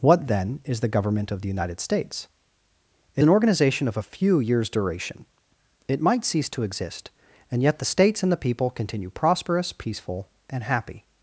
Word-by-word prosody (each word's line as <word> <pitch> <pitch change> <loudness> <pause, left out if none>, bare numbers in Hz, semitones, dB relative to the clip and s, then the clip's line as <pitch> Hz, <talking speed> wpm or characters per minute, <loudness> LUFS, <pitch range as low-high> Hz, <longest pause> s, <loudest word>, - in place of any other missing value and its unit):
What, 160 +1 +6
then, 105 +5 -2
is 125 -6 -3
the 120 - 0
Government 105 -1 -1
of 100 -2 -5
the 100 - -6
United 95 -3 -4
States? - - -3 0.9
It 135 - +4
an 150 - +8
organization 165 - +5
of 110 - -4
a 110 - -2
few 190 - +2
years' 115 -3 +1
duration. 95 -5 -4 0.6
It 135 +1 0
might 225 +9 +3
cease 160 - +1
to 125 - -6
exist, 95 -5 -6 0.4
and 120 +1 0
yet 150 +1 +3
the - - -5
States 210 +3 +4
and 185 -1 +2
the 175 - +3
people 125 -2 -1
continue 110 -6 -7
prosperous, 175 - +1
peaceful, 95 -3 -8 0.2
and 130 -3 -6
happy. 120 -2 -3
125 Hz, 180 wpm, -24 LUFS, 105-160 Hz, 0.9 s, an